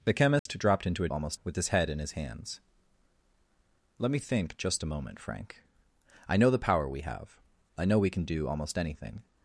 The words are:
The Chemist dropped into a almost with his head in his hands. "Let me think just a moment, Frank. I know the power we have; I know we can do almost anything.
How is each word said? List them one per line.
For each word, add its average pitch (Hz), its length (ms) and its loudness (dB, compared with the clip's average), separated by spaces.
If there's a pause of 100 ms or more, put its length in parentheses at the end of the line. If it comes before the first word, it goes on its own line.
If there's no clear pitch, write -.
The 110 100 4
Chemist 143 440 2
dropped 101 300 2
into 90 160 0
a 82 60 0
almost 76 320 -4
with 90 140 -6
his 87 120 -2
head 85 200 2
in 76 120 -4
his 73 120 -6
hands. - 480 -10 (1400)
"Let 123 120 0
me 143 80 0
think 101 400 -2
just - 240 -2
a 76 100 -4
moment, 67 260 -8
Frank. - 440 -12 (640)
I 92 80 2
know 123 140 8
the 127 180 0
power 80 180 4
we 67 140 -6
have; - 400 -10 (380)
I 87 80 0
know 107 120 6
we 98 120 4
can 82 160 -2
do 78 200 -2
almost 76 300 -4
anything. 73 460 -6 (220)